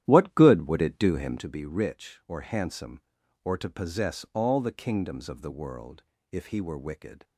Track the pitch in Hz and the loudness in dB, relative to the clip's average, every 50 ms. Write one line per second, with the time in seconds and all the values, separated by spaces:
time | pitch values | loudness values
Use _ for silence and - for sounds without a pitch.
0 | _ - 131 175 196 - _ - 156 151 110 82 73 69 80 76 80 76 - _ | _ 8 8 8 8 6 _ 10 10 10 10 8 4 -2 0 0 0 -2 0 _
1 | 104 95 80 67 69 65 62 62 - 78 62 76 73 73 78 98 110 82 - _ | 2 2 2 2 -2 -6 -6 -6 -8 -10 -10 -10 -10 -8 -4 -4 -4 -4 -6 _
2 | - - - - _ - 87 78 71 - - 107 92 82 - - - 60 64 - | -20 -20 -20 -20 _ -12 -12 -12 -8 -6 -4 -4 -4 -4 -8 -10 -12 -14 -14 -18
3 | _ _ _ _ _ _ _ _ _ 92 92 92 - 90 - - 98 85 82 107 | _ _ _ _ _ _ _ _ _ -4 -4 -4 -4 -10 -8 -8 -8 -6 -4 -2
4 | 107 87 - - - _ _ 110 113 120 135 143 120 117 - - - 127 107 101 | -2 -2 -4 -6 -16 _ _ -2 0 0 0 0 -2 -4 -8 -6 -6 -4 -2 -2
5 | 92 87 71 65 69 76 71 62 76 76 69 71 76 67 64 60 57 64 80 - | -4 -4 -8 -10 -10 -12 -12 -10 -10 -12 -10 -10 -10 -10 -10 -12 -14 -16 -18 -20
6 | _ _ _ _ _ _ - 92 - - - 107 92 82 78 69 67 78 76 - | _ _ _ _ _ _ -10 -10 -8 -6 -6 -6 -6 -6 -8 -8 -8 -10 -10 -10
7 | - 55 - 73 - _ _ | -14 -18 -18 -20 -20 _ _